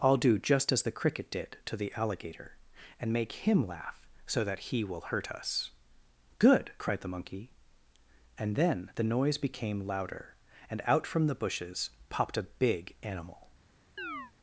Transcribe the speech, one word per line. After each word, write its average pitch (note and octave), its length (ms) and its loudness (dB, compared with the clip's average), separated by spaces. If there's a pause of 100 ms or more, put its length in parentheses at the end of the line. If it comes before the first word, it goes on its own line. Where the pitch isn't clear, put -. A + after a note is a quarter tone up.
I'll C3+ 160 6
do A#2+ 220 6
just C#3 320 2
as B2+ 100 2
the A2+ 100 -2
cricket - 380 -2
did - 360 -6
to - 120 -6
the G2+ 180 -4
alligator G#2 600 -4 (420)
and A2+ 140 0
make A#2 200 0
him F#3 340 4
laugh - 400 -10 (180)
so - 180 0
that G2 160 -2
he A#2+ 240 -2
will F#2 180 -4
hurt - 300 -2
us." - 400 -6 (680)
"Good!" B3+ 380 6
cried - 240 -2
the - 60 -8
monkey. F#2 440 -8 (840)
And G#2+ 180 0
then A#2 400 2
the A#2 80 0
noise C3 340 2
became G#2 480 -2
louder G2 500 -4 (340)
and A2 160 -4
out C#3 200 4
from D#3+ 220 2
the C#3+ 80 0
bushes F2+ 540 -4 (200)
popped - 280 -2
a G#2 60 -2
big F#2+ 600 0
animal. F2+ 460 -8 (920)